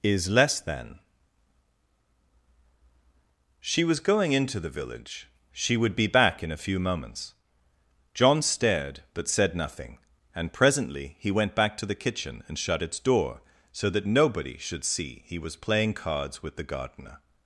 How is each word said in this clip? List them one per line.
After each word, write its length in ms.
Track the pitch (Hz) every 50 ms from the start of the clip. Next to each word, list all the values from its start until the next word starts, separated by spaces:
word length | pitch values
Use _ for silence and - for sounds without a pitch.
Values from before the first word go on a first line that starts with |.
| -
'Is 240 | 104 101 95 87
less 320 | 92 104 120 143 143 - -
than 400 | - - 76 64 60 53 52 - _ _ _ _ _ _ _ _ _ _ _ _ _ _ _ _ _ _ _ _ _ _ _ _ _ _ _ _ _ _ _ _ _ _ _ _ _ _ _ _ _ _ _ _ _ _ _ _ _ _ _ _
She 240 | - - - 160 170
was 160 | 165 160 147
going 320 | - - 202 214 196 156
into 280 | 135 135 135 131 - 101
the 120 | 80 80
village. 580 | 64 73 67 62 60 58 57 - - - - _ _ _ _ _
She 260 | _ - - - 117
would 180 | 113 117 110 92
be 120 | - 110
back 340 | 101 - 127 120 95 - -
in 100 | 87 80
a 140 | 78 78 -
few 140 | - 95 92
moments." 560 | 90 92 90 80 64 55 53 - - - _ _ _ _ _ _ _ _ _ _ _ _ _ _ _ _ _
John 260 | - 120 131 147 156
stared 600 | 147 - - - - 113 95 76 69 69 69 - - _ _
but 160 | 87 82 -
said 260 | - - 101 90 82
nothing, 440 | 87 80 - - - 67 58 62 - _ _ _ _ _ _ _
and 200 | 87 85 82 -
presently 640 | - 127 139 139 147 110 65 71 69 69 71 - _
he 100 | - 104
went 240 | 95 107 107 98 -
back 240 | - 107 107 -
to 80 | - -
the 140 | 98 101 -
kitchen 440 | - 120 117 - - 73 57 - -
and 100 | - 80
shut 240 | - - - 85 78
its 180 | 85 82 - -
door, 420 | _ 131 127 107 80 64 58 - _ _ _ _ _ _
so 200 | - - - 101
that 160 | 87 104 95
nobody 500 | 101 110 139 156 147 101 90 69 67 60
should 260 | 65 - - 87 76 -
see 380 | - - - 85 67 62 - _
he 100 | - 87
was 180 | 85 80 82 -
playing 380 | - - - 110 107 110 110 101
cards 480 | - - 82 78 71 71 69 - -
with 140 | - 78 -
the 80 | - 76
gardener. 560 | 69 71 67 65 65 _ - - - - - _ _ _ _ _